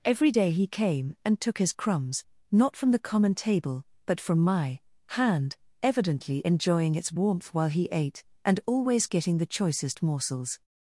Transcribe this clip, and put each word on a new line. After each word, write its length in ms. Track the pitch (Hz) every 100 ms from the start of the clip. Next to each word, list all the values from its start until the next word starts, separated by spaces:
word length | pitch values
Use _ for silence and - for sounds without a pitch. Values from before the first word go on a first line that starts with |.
Every 280 | - 247 302
day 220 | 226 185
he 160 | 165 196
came 500 | - 214 143 131 -
and 160 | 214 214
took 180 | 233 -
his 140 | 185
crumbs, 500 | - 226 170 131 131 - - _
not 240 | 208 262 -
from 160 | 262
the 60 | 240
common 360 | - 220 208
table, 500 | 190 220 196 143 131 - - -
but 140 | 180
from 180 | - 165
my, 400 | 175 190 139 131 _ - _
hand, 500 | - 247 160 135 - - _
evidently 580 | 262 254 180 143 - 139
enjoying 500 | 170 170 - 170 160
its 160 | 156 -
warmth 420 | 170 208 180 -
while 140 | 165 160
he 220 | 156 175
ate, 320 | 170 143 - - -
and 160 | - 196
always 420 | - 254 254 240 -
getting 320 | 175 165 170
the 60 |
choicest 560 | 165 - 185 147 139 -
morsels. 600 | 165 143 - 127 123 - _ _